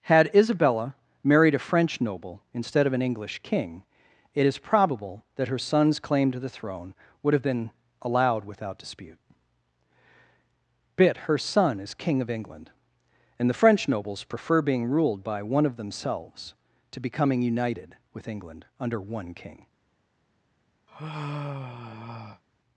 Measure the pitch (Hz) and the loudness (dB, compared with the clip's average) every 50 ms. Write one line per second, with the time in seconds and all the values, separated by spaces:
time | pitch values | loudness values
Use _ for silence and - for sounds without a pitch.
0 | _ - 165 160 160 151 - 202 220 220 226 165 165 139 117 110 113 135 - _ | _ 6 6 6 6 8 6 4 6 4 2 2 2 2 2 0 -4 -8 -10 _
1 | _ _ _ _ - 139 147 156 160 156 143 127 - - - 170 170 156 - - | _ _ _ _ 2 4 6 8 8 6 4 2 -2 0 2 2 2 2 0 -4
2 | 123 110 98 87 - 92 90 101 _ _ - 120 113 - - 151 143 139 131 123 | -4 -4 -4 -8 -12 -14 -16 -16 _ _ -10 -10 -10 0 2 2 2 2 0 0
3 | 127 127 120 110 104 107 - - - - 220 180 110 82 82 92 - _ _ _ | -2 -2 -4 -6 -8 -10 -12 -12 -6 -4 -4 -4 -4 -6 -10 -16 -18 _ _ _
4 | _ _ _ _ _ _ _ 143 139 139 131 - - - - 208 196 170 139 107 | _ _ _ _ _ _ _ 0 0 0 0 -2 -2 6 8 8 8 8 2 -6
5 | 104 95 92 107 _ _ _ - 131 113 131 120 - - - 151 151 151 151 - | -8 -12 -12 -14 _ _ _ -6 -4 -2 -4 -6 -2 2 4 6 6 6 4 0
6 | - - 151 139 139 135 123 127 127 131 - - - 104 95 87 87 95 - _ | -2 0 0 2 2 2 0 -2 -8 -10 -12 -10 -10 -10 -10 -10 -12 -14 -18 _
7 | - _ _ _ - 147 147 139 117 143 127 120 113 113 _ _ _ _ _ _ | -20 _ _ _ 0 2 2 2 2 0 -2 -2 -4 -6 _ _ _ _ _ _
8 | - 123 120 123 131 127 113 110 101 101 101 - 107 98 95 - - - - - | -6 -2 0 2 2 2 0 -2 -6 -10 -14 -10 -10 -12 -12 -12 -16 -18 -16 -16
9 | 101 - 98 _ _ _ - _ _ _ _ _ _ _ _ _ _ _ _ _ | -18 -20 -20 _ _ _ -20 _ _ _ _ _ _ _ _ _ _ _ _ _
10 | _ _ _ _ _ _ _ _ _ _ _ _ _ _ _ _ _ _ _ - | _ _ _ _ _ _ _ _ _ _ _ _ _ _ _ _ _ _ _ 4
11 | 185 170 123 - - - 151 139 - - - 214 190 147 113 98 98 101 - - | 4 4 4 0 -2 -2 -2 -2 -2 0 2 2 2 2 0 -4 -8 -12 -14 -8
12 | - 180 147 131 127 113 117 110 107 - 80 78 - - _ _ _ _ _ _ | -4 -2 -2 -2 -2 -2 -6 -8 -8 -12 -14 -18 -18 -20 _ _ _ _ _ _
13 | _ _ _ _ _ _ _ - 123 123 120 - - 220 214 196 - - 127 104 | _ _ _ _ _ _ _ -2 0 0 2 6 6 6 6 6 2 -2 -2 -2
14 | 98 104 101 - - _ - 117 - - 165 160 147 147 135 123 117 120 135 160 | -2 -6 -10 -10 -8 _ -10 -10 -2 0 0 2 2 2 0 0 0 0 0 2
15 | 160 131 104 98 92 110 107 101 101 107 131 147 151 143 120 117 107 101 - - | 2 2 0 -2 -6 -6 -6 -6 -4 0 2 2 2 2 -2 -4 -10 -10 -10 -8
16 | - 139 113 85 85 - _ - - - _ _ _ _ _ _ _ _ - - | -6 -6 -6 -6 -8 -14 _ -20 -20 -20 _ _ _ _ _ _ _ _ -14 -8
17 | 123 123 - 147 151 139 131 123 123 120 117 120 120 120 113 87 - 85 - _ | -8 -8 -2 0 0 2 2 0 0 0 0 -2 -2 -4 -4 -6 -10 -18 -20 _
18 | _ _ _ 110 - 113 107 101 90 82 78 78 - _ _ _ 131 120 120 107 | _ _ _ -12 -10 -10 -10 -10 -12 -14 -18 -18 -20 _ _ _ -6 -6 -4 -6
19 | 95 101 113 110 90 87 87 - - - 78 - - _ _ _ _ _ _ _ | -8 -8 -8 -8 -8 -10 -14 -14 -16 -18 -18 -18 -20 _ _ _ _ _ _ _
20 | _ _ _ _ _ _ _ _ _ _ _ _ _ _ _ _ _ _ - - | _ _ _ _ _ _ _ _ _ _ _ _ _ _ _ _ _ _ -18 -14
21 | 151 156 151 151 147 143 147 147 143 143 139 135 131 123 120 120 117 113 110 113 | -14 -12 -10 -8 -8 -8 -8 -8 -8 -8 -8 -10 -12 -12 -14 -14 -14 -16 -16 -14
22 | 113 113 117 113 110 107 104 _ _ _ _ _ _ _ _ | -14 -14 -14 -14 -14 -16 -20 _ _ _ _ _ _ _ _